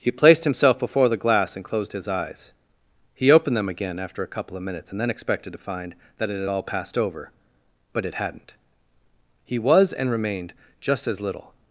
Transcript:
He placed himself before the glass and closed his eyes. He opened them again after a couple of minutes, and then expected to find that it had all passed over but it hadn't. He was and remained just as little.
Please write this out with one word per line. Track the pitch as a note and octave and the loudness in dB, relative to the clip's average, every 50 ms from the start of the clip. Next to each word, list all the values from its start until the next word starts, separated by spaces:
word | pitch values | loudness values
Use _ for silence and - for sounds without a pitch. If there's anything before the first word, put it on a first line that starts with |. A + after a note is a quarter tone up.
He | - B2 | 0 -2
placed | - - D3+ D#3 E3 D#3+ - | 0 8 8 8 8 8 4
himself | D3+ C3 - - C3+ B2 - | -2 0 4 4 4 4 4
before | C3 A2+ - C#3 C3 A#2+ | -2 -2 2 2 4 4
the | A2+ G#2 - | 2 0 2
glass | A#2 A2+ G#2 F#2+ F2+ - | 2 2 2 2 0 -6
and | G2 F#2 | -14 -10
closed | - A2+ A2 G#2 - | -4 -4 -4 -4 -4
his | - G2 F2 | -8 -8 -4
eyes. | G#2 F#2+ F#2 E2 D2+ - - - - _ _ _ _ _ _ _ _ _ _ _ _ _ | -4 -4 -4 -4 -6 -10 -16 -18 -20 _ _ _ _ _ _ _ _ _ _ _ _ _
He | _ C3+ C3 | _ 4 6
opened | D3+ E3 E3 - B2 | 6 6 6 2 -2
them | A2+ G#2 F#2+ | 0 -2 -4
again | F2 - G2 F#2 F2 F2 | -4 -6 -6 -6 -6 -6
after | F#2+ F2+ - - F#2 | -8 -8 -6 -8 -8
a | - - | -6 -6
couple | - G2+ - F#2 | -10 -8 -8 -10
of | F#2 F2+ | -8 -6
minutes, | F#2+ F#2 E2 - - | -6 -8 -8 -10 -10
and | G2 | -6
then | G2+ A#2 A#2+ | -4 -2 -4
expected | A2+ - - - G#2 - - G2 | -4 -4 -2 -4 -4 -4 -4 -14
to | E2 | -14
find | - - - F#2 F2+ F2+ F2+ F2 _ - _ _ | -12 -10 -10 -8 -8 -8 -10 -14 _ -20 _ _
that | - A2+ G#2 | -6 -4 -4
it | G2+ G2 | -2 -4
had | G2 | -4
all | F#2+ G2 G2 F#2 | -2 -2 -4 -4
passed | - - F#2+ F2+ - - | -4 -6 -6 -6 -4 -2
over | B2 A2 G2 D#2+ D#2 - - _ _ _ _ _ _ _ _ _ _ _ _ _ | -2 -2 -2 -4 -8 -16 -16 _ _ _ _ _ _ _ _ _ _ _ _ _
but | A2+ F#2+ | -6 -6
it | F2+ E2+ | -4 -6
hadn't. | - G#2+ F2 - - _ - - _ _ _ _ _ _ _ _ _ _ _ _ _ _ _ _ _ _ | -4 -6 -6 -6 -10 _ -20 -20 _ _ _ _ _ _ _ _ _ _ _ _ _ _ _ _ _ _
He | - B2 | -6 -6
was | A#2+ A2 B2+ D#3 F#3+ G3 F3+ | -2 2 4 6 6 4 4
and | - - C3 B2+ | 0 -4 -2 -2
remained | A#2 A2+ A2 G#2+ G2+ F#2 F2 F2 - _ - _ _ _ | -2 -2 -2 -4 -4 -6 -8 -10 -14 _ -20 _ _ _
just | - - C#3 - - | -4 -2 -2 -2 -2
as | B2 G#2 F#2 | -6 -6 -4
little. | G2+ G2 F2 E2+ - - _ _ _ _ | -6 -6 -6 -8 -14 -18 _ _ _ _